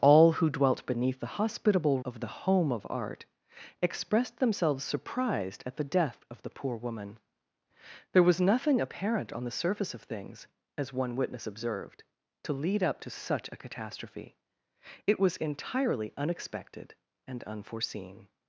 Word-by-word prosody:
All 155 +4 +11
who 160 -1 +3
dwelt 140 -3 +3
beneath 125 +1 0
the 120 - -7
hospitable 190 - +3
of 120 -2 -7
The - - -4
Home 185 -7 +2
of 110 -5 -3
Art - - -5 0.6
expressed 220 +6 +1
themselves 170 - +2
surprised 145 - -2
at 125 - -7
the 150 - -1
death 150 -2 0
of 120 - -15
the - - -7
poor 125 -4 -4
woman. 110 -3 -7 1.0
There 180 -1 +10
was 180 0 +5
nothing 245 +8 +5
apparent 215 +2 -2
on 125 +2 -5
the 120 - -4
surface 190 +5 -1
of - - -14
things, 105 -5 -9 0.3
as 140 -2 -4
one 125 -2 -1
witness 125 -3 -2
observed, 110 +2 -5 0.4
to 150 - -1
lead 180 +8 0
up - - +1
to - - -9
such - - -3
a - - -10
catastrophe. - - -10 0.7
It 210 -1 +4
was 190 -3 +4
entirely 150 - -1
unexpected 150 +5 -5 0.3
and 125 -2 -8
unforeseen. 105 -2 -7
145 Hz, 155 wpm, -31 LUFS, 120-185 Hz, 1.0 s, All